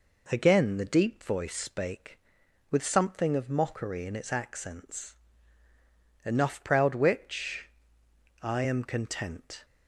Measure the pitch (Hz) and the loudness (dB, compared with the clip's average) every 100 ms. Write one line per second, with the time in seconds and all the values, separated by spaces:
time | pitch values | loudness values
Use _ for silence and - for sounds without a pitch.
0 | _ _ - 123 170 196 117 98 98 156 | _ _ -4 4 6 6 4 0 2 4
1 | 208 - - 95 87 - - - 92 95 | 4 -2 -4 -2 -2 -8 -8 -6 -6 -6
2 | - - _ _ _ _ _ 143 - 196 | -16 -20 _ _ _ _ _ -2 2 2
3 | 185 - 165 147 123 143 156 - 107 90 | 0 0 0 0 0 -2 -2 -4 -6 -6
4 | 90 107 - 127 - - 95 85 - - | -6 -8 -4 -6 -6 -12 -12 -12 -12 -14
5 | - - _ _ _ _ _ _ _ _ | -14 -20 _ _ _ _ _ _ _ _
6 | _ _ - 120 139 - - 135 139 127 | _ _ -2 0 0 -4 2 4 4 4
7 | 151 226 - - - - - _ _ _ | 2 2 -6 -10 -8 -10 -14 _ _ _
8 | _ _ _ _ 117 120 131 127 120 120 | _ _ _ _ -4 0 0 -2 -2 -4
9 | 113 - 95 78 _ - - _ | -4 -6 -8 -10 _ -20 -20 _